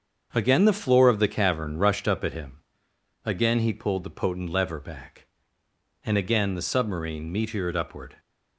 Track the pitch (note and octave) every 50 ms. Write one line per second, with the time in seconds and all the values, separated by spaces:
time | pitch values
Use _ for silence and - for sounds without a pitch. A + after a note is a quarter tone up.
0 | _ _ _ _ _ _ - A#2+ G2+ A#2+ C3 D3+ G3 G#3+ G3 - - C3 B2+ B2+
1 | B2+ B2+ A2+ G2+ G#2+ G2+ - A2 G2+ F#2 E2 D#2+ D#2+ D2+ D2+ D#2+ G2 G#2 G2 -
2 | - A2 F#2+ - - E2+ - E2+ D2 C2 C2 - _ _ _ _ _ _ _ _
3 | _ _ _ _ _ A2+ G2 F2+ A2+ A2+ A#2 A#2 A2+ A#2 G#2 - - G#2+ G2 F#2
4 | F2 F2 - - - F#2 F2+ F2+ F2+ E2+ E2+ F#2+ F#2 D#2+ D#2+ D2+ D2 - D#2 C#2
5 | - - _ - _ _ _ _ _ _ _ _ _ _ _ _ _ _ _ _
6 | _ A2+ G#2 G2+ F#2 F#2+ A#2 A2 G2+ G2 F#2+ F2+ E2+ - - C3 A#2 G#2+ F#2+ E2+
7 | D#2+ E2 D#2+ D#2 D#2 D#2+ F2 G#2 A2+ G#2+ - G#2 F2+ F2+ E2 F2 D#2+ - - D2
8 | C2 - - _ _ _ _ _ _ _ _